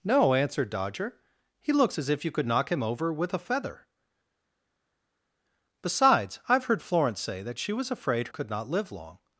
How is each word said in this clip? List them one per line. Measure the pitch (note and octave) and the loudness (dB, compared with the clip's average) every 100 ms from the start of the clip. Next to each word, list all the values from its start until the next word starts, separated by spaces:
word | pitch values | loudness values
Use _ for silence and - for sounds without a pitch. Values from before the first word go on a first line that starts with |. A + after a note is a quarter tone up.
"No," | F#3 C#4 D#3+ | 2 4 6
answered | C3 C#3 - A#2 | 4 2 -2 -4
Dodger. | G#2 G2 G2+ A3 - _ _ _ _ | -2 -4 -4 -8 -10 _ _ _ _
"He | - | 0
looks | D4 C4 - | 2 2 0
as | C3+ | -2
if | D3 | -2
you | D#3+ | -2
could | - A#2 | -2 0
knock | A#2 C#3 | 0 0
him | E3 | 0
over | A2+ A#2+ E3 | 0 -2 -4
with | D3+ F3 | -2 -4
a | F3 | -4
feather. | - C4+ E3 - _ _ _ _ _ _ _ _ _ _ _ _ _ _ _ _ _ _ _ _ | -2 -4 -4 -12 _ _ _ _ _ _ _ _ _ _ _ _ _ _ _ _ _ _ _ _
Besides, | F3 - C4+ E3 G2 - - | -6 4 6 6 0 -10 2
I've | B3+ | 2
heard | B3 G#3+ | 2 -2
Florence | - F3 C#3 G2+ | 2 2 2 0
say | - F#2+ | -6 -6
that | G#2 B2 | -6 -6
she | - | -4
was | A3 B3+ | -4 -4
afraid | B3+ - A#2+ A#2+ | -4 0 0 -2
could | - A#2 | -8 -6
not | G#2+ A2 | -4 -2
live | F3 G3+ | -4 -4
long." | F#2 D#2+ - _ | -10 -12 -18 _